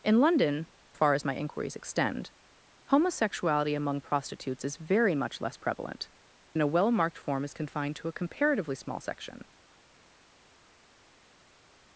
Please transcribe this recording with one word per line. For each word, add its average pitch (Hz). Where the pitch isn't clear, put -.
In 214
London, 170
far 147
as 143
my 135
inquiries -
extend, -
homosexuality 185
among 143
prostitutes -
is 143
very 190
much 131
less -
prevalent, -
in 156
a 147
well 180
marked 170
form 139
is 143
confined 147
to -
a 160
comparatively 180
small -
section. -